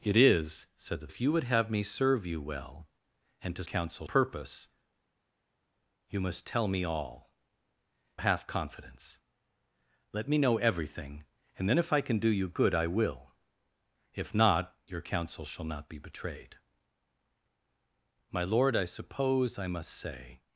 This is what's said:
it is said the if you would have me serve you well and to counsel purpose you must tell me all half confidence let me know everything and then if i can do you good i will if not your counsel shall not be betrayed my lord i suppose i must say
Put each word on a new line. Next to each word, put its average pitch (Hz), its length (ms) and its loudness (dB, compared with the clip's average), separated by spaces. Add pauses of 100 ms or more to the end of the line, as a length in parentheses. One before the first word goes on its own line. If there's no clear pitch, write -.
it 104 140 4
is 90 480 6 (100)
said - 240 -6
the 78 120 -12
if - 160 -10
you 139 100 2
would 160 140 2
have 117 240 2
me 104 140 0
serve 131 420 0
you 82 160 -2
well 71 440 -8 (560)
and 90 140 -4
to 92 80 -6
counsel 85 460 -4
purpose 80 640 0 (1400)
you 101 100 -2
must 92 260 -2
tell 113 220 0
me 95 160 0
all 76 480 -6 (840)
half 98 300 0
confidence - 760 -8 (920)
let 113 160 -4
me 151 100 2
know 123 200 4
everything 78 680 -2 (340)
and 95 120 2
then 143 80 6
if 160 120 0
i 143 120 2
can 113 160 0
do 113 100 2
you 95 200 2
good 95 260 2
i 82 120 2
will 87 440 -2 (840)
if - 220 -6
not 92 500 4
your 87 160 -8
counsel 82 460 -4
shall - 180 -8
not 76 240 -6
be 73 80 -12
betrayed 71 600 -12 (1700)
my 90 120 0
lord 117 320 4
i 98 100 2
suppose 131 720 0
i 95 120 -4
must 85 260 -4
say 65 460 -10 (140)